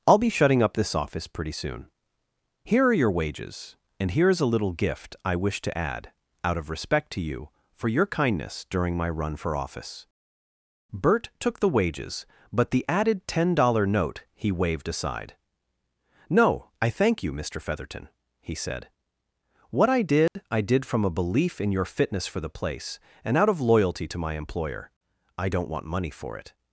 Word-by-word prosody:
I'll -, -, +11 dB
be 235 Hz, +2 st, +2 dB
shutting 140 Hz, -, +5 dB
up 105 Hz, -, +1 dB
this 110 Hz, -4 st, 0 dB
office 75 Hz, -2 st, -3 dB
pretty 80 Hz, -2 st, -7 dB
soon. -, -, -7 dB, 0.8 s
Here 245 Hz, +6 st, +4 dB
are 250 Hz, -, +6 dB
your 125 Hz, -, +4 dB
wages 80 Hz, -6 st, -5 dB, 0.3 s
and 95 Hz, -2 st, 0 dB
here 175 Hz, -, +5 dB
is 185 Hz, -2 st, +4 dB
a 145 Hz, -, +3 dB
little 115 Hz, -5 st, +1 dB
gift 85 Hz, -, -4 dB
I 95 Hz, -2 st, +1 dB
wish 100 Hz, +3 st, -1 dB
to -, -, -4 dB
add -, -, -5 dB, 0.3 s
out 85 Hz, -1 st, 0 dB
of 80 Hz, -2 st, -7 dB
respect 150 Hz, -, -1 dB
to 95 Hz, -, -4 dB
you 75 Hz, -5 st, -7 dB, 0.2 s
for 115 Hz, -, -3 dB
your 160 Hz, -, +3 dB
kindness 125 Hz, -, -1 dB
during 90 Hz, -2 st, -1 dB
my 85 Hz, 0 st, -1 dB
run 80 Hz, -2 st, -4 dB
for 75 Hz, 0 st, -4 dB
office." 70 Hz, -2 st, -9 dB, 0.9 s
Bert 155 Hz, -, +2 dB
took 240 Hz, -1 st, -1 dB
the 200 Hz, -3 st, +2 dB
wages, 80 Hz, -7 st, -1 dB, 0.3 s
but 120 Hz, +3 st, +1 dB
the 130 Hz, 0 st, +2 dB
added 210 Hz, +1 st, +1 dB
ten 170 Hz, +1 st, +2 dB
dollar 120 Hz, -9 st, +4 dB
note 100 Hz, -6 st, 0 dB
he 105 Hz, -, -1 dB
waved 85 Hz, -5 st, -2 dB
aside. -, -, -5 dB, 0.9 s
"No, -, -, +4 dB
I 115 Hz, -, +3 dB
thank 215 Hz, -, +2 dB
you, -, -, -3 dB
Mister -, -, -6 dB
Featherton," -, -, -8 dB, 0.3 s
he -, -, -8 dB
said, -, -, -6 dB, 0.8 s
"what -, -, +4 dB
I 260 Hz, -1 st, +4 dB
did, 165 Hz, +1 st, +3 dB
I 110 Hz, -2 st, +1 dB
did 130 Hz, +5 st, +2 dB
from 120 Hz, -4 st, 0 dB
a 95 Hz, -, +1 dB
belief 95 Hz, -, 0 dB
in 100 Hz, 0 st, 0 dB
your 95 Hz, -1 st, 0 dB
fitness -, -, -1 dB
for -, -, -5 dB
the -, -, -9 dB
place, -, -, -6 dB, 0.2 s
and -, -, +2 dB
out 210 Hz, -, +6 dB
of 200 Hz, -6 st, +1 dB
loyalty 110 Hz, -, +3 dB
to 80 Hz, -, -8 dB
my 80 Hz, -2 st, -4 dB
employer. 75 Hz, -1 st, -6 dB, 0.5 s
I 95 Hz, +2 st, -1 dB
don't 90 Hz, -2 st, -2 dB
want 80 Hz, +1 st, -6 dB
money 90 Hz, -5 st, -3 dB
for -, -, -10 dB
it." -, -, -16 dB
105 Hz, 185 wpm, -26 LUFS, -, 0.9 s, I'll